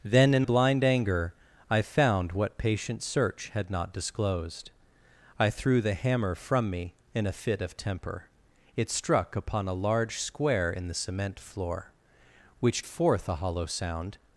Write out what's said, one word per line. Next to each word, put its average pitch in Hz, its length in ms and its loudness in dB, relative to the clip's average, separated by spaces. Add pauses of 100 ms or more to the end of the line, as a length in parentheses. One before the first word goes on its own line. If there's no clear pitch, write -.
Then, 131 300 6
in 131 120 4
blind 131 420 4
anger, 104 520 2 (340)
I 110 140 2
found 98 500 2
what 101 240 -2
patient 110 460 -2
search - 500 -2
had 101 160 -4
not 90 240 -4
disclosed. 92 800 -4 (680)
I 107 120 4
threw 127 300 2
the 104 140 0
hammer 117 400 0
from 117 360 0
me 87 240 -6 (180)
in 107 140 0
a 92 60 -2
fit - 280 -2
of 90 160 -6
temper; 92 480 -6 (500)
it 113 160 -2
struck - 460 0
upon 101 320 -4
a 92 60 -2
large 110 440 0
square 107 520 0
in 90 160 -6
the 85 80 -6
cement 98 440 -4
floor 87 540 -6 (680)
which - 260 2
forth - 460 0
a 90 60 -2
hollow 87 320 -2
sound. 85 500 -6 (200)